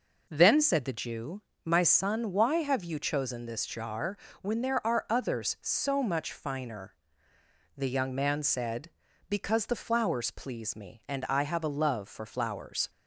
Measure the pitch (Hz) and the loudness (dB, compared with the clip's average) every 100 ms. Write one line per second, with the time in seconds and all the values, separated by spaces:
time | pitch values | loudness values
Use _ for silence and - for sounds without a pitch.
0 | _ _ _ 147 180 294 285 165 127 117 | _ _ _ 8 8 8 4 2 0 -4
1 | 120 113 120 202 _ _ - 170 175 - | -4 -4 -4 -8 _ _ 2 4 4 4
2 | 196 226 233 180 233 330 285 254 170 156 | 2 -2 0 2 4 2 2 -2 0 -4
3 | - 147 131 120 117 113 - 117 113 107 | 0 0 0 -4 -6 -6 -6 -6 -4 -2
4 | 156 202 - - 190 226 254 269 226 233 | -4 -4 -16 -8 -2 0 0 0 0 0
5 | - 240 208 123 107 - - - - 277 | 2 0 2 -2 -2 -6 -6 -2 0 0
6 | 240 165 - - 143 131 123 107 95 _ | 2 0 -2 -8 -6 -4 -4 -8 -10 _
7 | _ _ _ _ _ _ _ - 135 131 | _ _ _ _ _ _ _ -4 -2 0
8 | 131 127 143 147 143 131 117 117 151 _ | 0 0 0 0 0 -2 -2 -2 -6 _
9 | _ _ _ 202 - 220 - 233 - 233 | _ _ _ -4 0 0 0 -4 0 0
10 | 214 131 120 - 143 117 107 - 95 101 | 2 0 -2 -6 -8 -6 -8 -8 -12 -14
11 | - 135 - 135 143 170 156 143 151 120 | -6 -4 0 0 0 0 -2 2 2 2
12 | 98 - 110 - 117 98 76 - - _ | -4 -10 -6 -2 -2 -2 -6 -6 -6 _